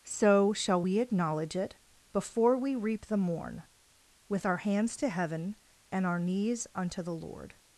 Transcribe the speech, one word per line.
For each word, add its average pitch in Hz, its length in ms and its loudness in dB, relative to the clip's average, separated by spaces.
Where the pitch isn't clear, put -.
So 202 480 6
shall 190 300 0
we 185 200 0
acknowledge 165 580 0
it, 190 180 -4
before 233 440 2
we 262 200 -2
reap 220 300 -4
the 214 100 0
morn, 175 460 -2
With 196 160 -2
our 180 180 0
hands 208 320 0
to 285 140 -2
heaven, 170 480 -4
and 190 160 -2
our 175 140 0
knees 202 520 -2
unto 180 300 -6
the 170 120 -6
Lord. - 400 -12